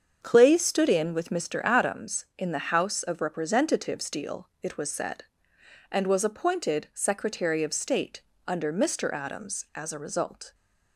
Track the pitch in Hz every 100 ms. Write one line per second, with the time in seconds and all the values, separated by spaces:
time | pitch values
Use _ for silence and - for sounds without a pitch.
0 | _ _ - 233 254 339 - - 302 175
1 | 160 165 170 175 - 151 - 240 165 -
2 | - - - - 180 147 - 170 190 -
3 | - 170 156 - 160 233 311 - - 151
4 | - 151 - - - _ 185 - 147 -
5 | - - - _ _ _ - - _ 196
6 | 190 190 208 214 349 359 - 151 - -
7 | - 202 214 - 170 160 151 - - 254
8 | - - _ _ - 180 151 170 311 -
9 | - 147 139 - 196 - - - 156 151
10 | 170 175 - - - _ _ _ _